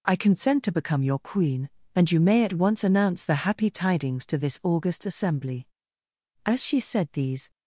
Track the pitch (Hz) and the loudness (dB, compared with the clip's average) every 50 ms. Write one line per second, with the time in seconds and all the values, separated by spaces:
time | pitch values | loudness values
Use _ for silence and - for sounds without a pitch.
0 | _ - 185 180 - 208 190 - - 269 285 285 - 208 175 160 - - 156 139 | _ 0 0 2 4 2 2 4 2 2 0 2 0 0 -2 -2 -2 0 -2 0
1 | 135 135 139 135 _ - - 202 175 147 131 131 135 - _ - - - _ 185 | 0 0 -2 -2 _ -4 -2 0 0 0 0 -4 -6 -8 _ -20 -20 -4 _ 2
2 | 180 165 175 160 165 190 214 240 233 196 185 165 180 202 220 - - 190 190 196 | 2 4 4 4 4 4 4 4 2 0 0 0 0 0 0 0 2 2 2 4
3 | 202 196 175 - - - 151 143 - 185 214 - 214 208 - - 180 190 180 156 | 2 0 -2 -4 -2 -2 -2 0 0 -2 -2 0 -2 -2 -2 -2 0 0 0 0
4 | 143 131 127 131 - - - 143 143 143 - - - 180 170 165 - 180 170 - | 0 -2 -4 -4 -4 -4 -4 -2 -2 -4 -4 -4 -2 0 0 0 0 -2 -4 -4
5 | - 208 - - - 180 156 139 135 131 127 123 127 _ _ _ _ _ _ _ | -6 -6 -4 -2 -2 -2 -2 -2 -4 -6 -8 -8 -10 _ _ _ _ _ _ _
6 | _ _ _ _ _ _ _ _ _ 208 233 254 - - - 262 - - - 220 | _ _ _ _ _ _ _ _ _ -2 -2 0 0 0 -2 -2 -2 0 -2 -2
7 | 170 - - 147 135 131 131 135 - - _ _ _ | -2 -2 -2 -4 -4 -2 -4 -6 -8 -10 _ _ _